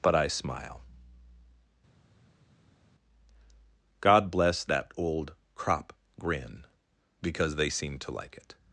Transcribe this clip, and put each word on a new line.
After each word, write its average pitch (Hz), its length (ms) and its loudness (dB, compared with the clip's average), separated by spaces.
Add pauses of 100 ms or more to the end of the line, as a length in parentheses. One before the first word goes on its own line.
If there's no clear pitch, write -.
But 87 140 6
I 76 120 4
smile. - 560 -6 (3250)
God 101 320 6
bless 87 320 2
that - 340 -2
old 80 380 -4 (200)
"crop" - 380 -4 (260)
grin, 67 480 -6 (560)
because 80 320 0
they 76 140 0
seem 71 320 -6
to - 100 -10
like - 260 -10
it. - 180 -20 (180)